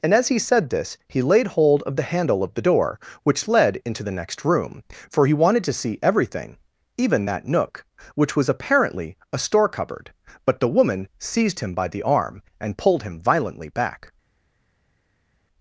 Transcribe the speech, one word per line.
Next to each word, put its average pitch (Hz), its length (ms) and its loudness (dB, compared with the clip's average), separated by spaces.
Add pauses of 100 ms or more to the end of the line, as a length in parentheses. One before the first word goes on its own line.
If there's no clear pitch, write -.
And 170 120 4
as 247 140 2
he 240 100 0
said 208 320 2
this, - 260 -4 (100)
he 131 140 -2
laid 196 240 4
hold 151 380 4
of 135 120 -6
the 135 140 -4
handle 151 320 0
of 95 140 -2
the 113 60 -2
door 113 420 2 (240)
which - 240 0
led 147 340 4
into 113 180 -6
the 101 120 -6
next 87 320 -10
room, 131 400 -2 (260)
for 143 160 4
he 147 60 2
wanted 180 320 2
to 135 80 -2
see - 280 -6
everything, 120 560 -2 (400)
even 170 280 0
that 98 240 -6
nook, 139 360 -2 (300)
which 147 220 0
was 139 120 2
apparently 131 680 -2 (140)
a 139 80 -4
store 214 280 2
cupboard, - 460 -8 (320)
but 127 140 0
the 123 80 2
woman 123 400 0 (100)
seized - 440 -2
him 95 120 -6
by 92 140 -2
the 98 160 -8
arm, 101 400 -2 (160)
and 104 180 -6
pulled 180 240 2
him 87 180 -10
violently 90 500 -2
back. - 420 -6 (1500)